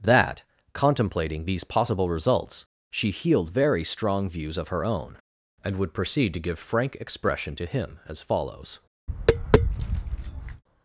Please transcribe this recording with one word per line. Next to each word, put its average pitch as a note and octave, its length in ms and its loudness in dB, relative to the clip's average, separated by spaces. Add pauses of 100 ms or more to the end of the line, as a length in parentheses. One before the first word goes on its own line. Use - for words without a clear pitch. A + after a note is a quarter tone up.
That, G#2+ 420 4 (300)
contemplating F2+ 720 2
these F2+ 180 -2
possible G2 460 2
results, E2+ 560 0 (240)
she - 220 0
healed G2 400 2
very B2+ 340 2
strong G2 460 0
views D#2 280 -6
of D#2 100 -4
her E2 160 -2
own, D2 340 -4 (460)
and G2+ 120 -2
would F#2+ 180 -2
proceed G2+ 400 0
to F2 60 -4
give E2+ 180 -4
frank A#2+ 380 -2
expression - 600 -4
to F2 100 -6
him F2 400 -6
as D#2 160 -10
follows. - 580 -4 (2000)